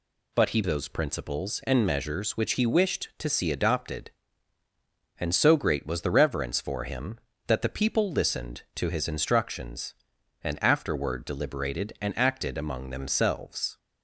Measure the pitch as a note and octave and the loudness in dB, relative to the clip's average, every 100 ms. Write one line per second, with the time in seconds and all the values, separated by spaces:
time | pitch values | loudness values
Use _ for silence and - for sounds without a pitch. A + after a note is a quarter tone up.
0 | _ _ _ - G#2+ A2+ F#2+ D2+ - - | _ _ _ 2 4 4 2 0 -2 -2
1 | D2 - D2 D2 G2 - - C3 G2+ C#2 | -2 -2 -4 -4 -4 -6 2 4 4 2
2 | D2 D#2+ G#2+ - A2 - A#2+ D3 F#3 - | -2 -4 -2 -2 -2 2 4 4 2 -2
3 | - _ D3 - E2 C#2 G#2+ B2 - B1 | -8 _ -4 0 0 2 2 2 -2 -8
4 | - _ _ _ _ _ _ _ _ _ | -8 _ _ _ _ _ _ _ _ _
5 | _ _ E2+ - D3 D#3+ F#2+ D2 D2 E2 | _ _ -2 4 6 6 4 0 0 -2
6 | F2+ G#2+ D3 G2 B1 - - C2 A#1+ C2 | 2 4 4 2 -4 -4 -4 -4 -4 -6
7 | D#2 A#2 _ _ - A2+ - - G#3+ - | -6 -8 _ _ 0 0 0 0 0 2
8 | G#3 B2 E2+ - A#1+ A#1 - - E2+ E2 | 0 0 0 -2 -6 -10 -12 -4 -2 0
9 | D#2 D#2 - A#2+ - - A#1+ A#1 - _ | -2 -4 2 0 0 -8 -8 -8 -12 _
10 | _ _ _ _ D#2 C#2+ A2+ C#3+ - D2 | _ _ _ _ -6 0 0 0 -2 -2
11 | C#2 B1 - C#2+ C#2+ C#2 C#2 C#2+ G2+ - | -2 -4 -4 -4 -4 -2 -4 -2 -4 -4
12 | G2+ - B2+ - C#2+ C2 D2+ B1+ C2 C2 | -4 0 0 0 -6 -4 -4 -4 -6 -6
13 | C2+ - G#2+ - - - - - _ _ | -4 0 2 0 -8 -8 -8 -8 _ _